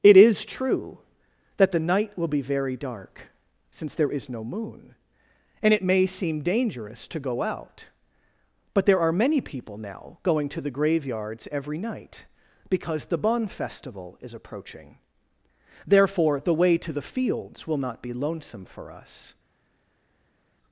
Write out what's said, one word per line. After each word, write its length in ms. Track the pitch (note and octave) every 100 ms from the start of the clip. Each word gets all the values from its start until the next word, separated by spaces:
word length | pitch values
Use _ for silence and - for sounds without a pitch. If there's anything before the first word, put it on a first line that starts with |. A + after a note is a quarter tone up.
"It 140 | G3+ F#3+
is 280 | A3+ G#3
true 540 | - - C4 D#3+ E2+ - _ _ _ _ _ -
that 140 | F#3+
the 80 | E3+
night 380 | D#3+ F#3+ G#3+ -
will 100 | E3
be 140 | D3
very 360 | B2+ C#3 C3+ B2+
dark, 540 | C3+ A2 F#2 - - _ _ _ _
since 240 | - D#3
there 180 | - D3
is 180 | C#3+ -
no 160 | A#2 A2
moon; 500 | G3 G3 G#2+ F#2+ - _ _ _ _ _ _
and 120 | G#3+
it 100 | G#3+
may 220 | F#3 F#3+ F#3
seem 360 | - E3 D#3
dangerous 640 | C#3+ A3 B3 B2+ G#2+ A#2 -
to 120 | D#3
go 220 | C3 B2
out. 480 | G3 E3 A#2 - - _ _ _ _ _ _ _ _
But 140 | G3+ G3
there 140 | F#3+
are 120 | E3
many 300 | E3+ B3+ D#4
people 340 | - C3 - G#2+
now 420 | G#2 F#2+ C#2 -
going 240 | F3+ D#3 C#3+
to 120 | E3
the 80 | C#3
graveyards 800 | B2+ D3+ D#3+ C3+ A2+ G#2+ A2+ -
every 260 | C#3+ C3+ D3+
night, 500 | A3+ C#3+ - - - _ _ _ -
because 360 | F3 - D#3 -
the 120 | D#3+
Bon 280 | G#3 A#3 G#3+
festival 720 | - B2+ - - G#2 F2+ -
is 100 | A#2+
approaching; 680 | A2 - G#2+ - - D2 - _ _ _ _ _ _ _ - -
therefore 540 | G3 G3 - D#3 C#3+
the 140 | F3
way 240 | D#3+ F3+ E3
to 160 | -
the 80 | C#3+
fields 680 | - B3+ B3+ B2 G2+ - -
will 80 | D3
not 260 | C3 A#2
be 120 | B2
lonesome 500 | B2 D3 E3 - G#2+
for 260 | F#2 - D#2
us. 440 | E2+ A#2 - - _ _ _ _ _ _ _ _ _ _ _ _ _ _